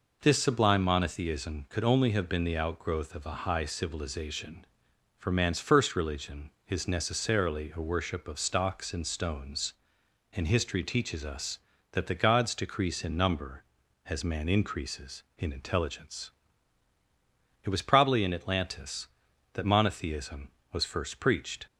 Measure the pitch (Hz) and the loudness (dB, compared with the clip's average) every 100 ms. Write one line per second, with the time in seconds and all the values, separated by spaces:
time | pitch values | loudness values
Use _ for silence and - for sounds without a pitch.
0 | _ _ 151 135 - 117 107 101 92 90 | _ _ 4 4 2 4 6 6 6 4
1 | 87 - 82 76 80 76 71 - 117 131 | 2 -2 -4 -4 -6 -8 -6 0 4 4
2 | 127 104 87 87 85 82 82 82 - 78 | 4 2 0 0 0 0 -2 -4 -4 -4
3 | 76 - 76 - 101 82 76 - 87 80 | -4 -10 -10 -6 -2 -2 -2 -4 -4 -4
4 | 71 85 76 - - - - _ _ _ | -6 -6 -6 -8 -10 -16 -20 _ _ _
5 | _ _ - 92 87 85 - 147 - 92 | _ _ 0 2 2 0 4 4 4 -2
6 | 80 73 - 73 73 _ _ 90 - 87 | -2 -4 -8 -12 -14 _ _ -4 0 -2
7 | - 85 - 110 87 76 78 82 80 85 | -2 -4 0 2 2 -2 -6 -6 -2 -2
8 | - 87 - 76 - 92 95 - - 87 | -2 -8 -8 -6 -2 0 0 -4 -8 -6
9 | 82 - 87 73 69 69 - _ _ _ | -6 -4 -4 -4 -8 -6 -8 _ _ _
10 | _ _ _ - 80 117 - 95 87 123 | _ _ _ -6 2 2 2 -4 0 -2
11 | 117 78 73 69 - - _ _ _ - | -2 -8 -8 -8 -10 -10 _ _ _ -4
12 | 90 90 110 120 110 - - - 92 - | -2 2 4 6 2 -4 -6 -2 -2 -2
13 | 85 80 95 80 67 67 _ _ _ _ | -4 2 2 2 -4 -14 _ _ _ _
14 | - 78 85 78 78 101 98 80 67 - | -8 -4 -2 -2 2 2 2 -4 -8 -10
15 | 69 - _ _ 85 67 - 92 78 - | -12 -18 _ _ -6 -6 -2 0 0 -6
16 | - - - _ _ _ _ _ _ _ | -14 -14 -14 _ _ _ _ _ _ _
17 | _ _ _ _ _ _ - 95 - 135 | _ _ _ _ _ _ -2 -2 6 6
18 | 139 123 95 87 - 95 92 - 69 - | 8 4 2 -2 0 0 0 -6 -10 -10
19 | - _ _ _ _ - 92 104 107 - | -12 _ _ _ _ -4 4 6 6 0
20 | 85 76 69 71 69 _ _ 85 - 82 | -4 -4 -6 -12 -14 _ _ -4 -2 -4
21 | - - 135 85 - - - | -6 0 0 0 -4 -14 -14